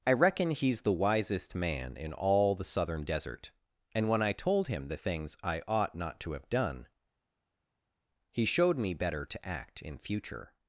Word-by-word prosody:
I 130 Hz, -, +7 dB
reckon 175 Hz, +4 st, +5 dB
he's 130 Hz, -6 st, +1 dB
the 105 Hz, -, +3 dB
wisest 100 Hz, +1 st, +1 dB
man 75 Hz, -8 st, -3 dB
in 80 Hz, -1 st, -8 dB
all 100 Hz, +4 st, +4 dB
the 95 Hz, -, -7 dB
southern 85 Hz, -5 st, 0 dB
desert, -, -, -4 dB, 0.4 s
and 110 Hz, 0 st, +1 dB
when 110 Hz, -1 st, +4 dB
I 105 Hz, -1 st, +3 dB
told 195 Hz, -, +1 dB
him 70 Hz, -1 st, -4 dB
the -, -, -5 dB
things 80 Hz, -4 st, -4 dB
I 85 Hz, -3 st, -2 dB
ought 110 Hz, -2 st, +1 dB
not 85 Hz, -1 st, -7 dB
to -, -, -5 dB
have -, -, -9 dB
done, 65 Hz, -2 st, -1 dB, 1.5 s
he 115 Hz, -2 st, +1 dB
showed 175 Hz, 0 st, +5 dB
me 95 Hz, -6 st, -1 dB
better 75 Hz, -3 st, -3 dB
to -, -, -8 dB
act -, -, -7 dB
in -, -, -11 dB
future. 105 Hz, 0 st, -7 dB
100 Hz, 180 wpm, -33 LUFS, 80-110 Hz, 1.5 s, I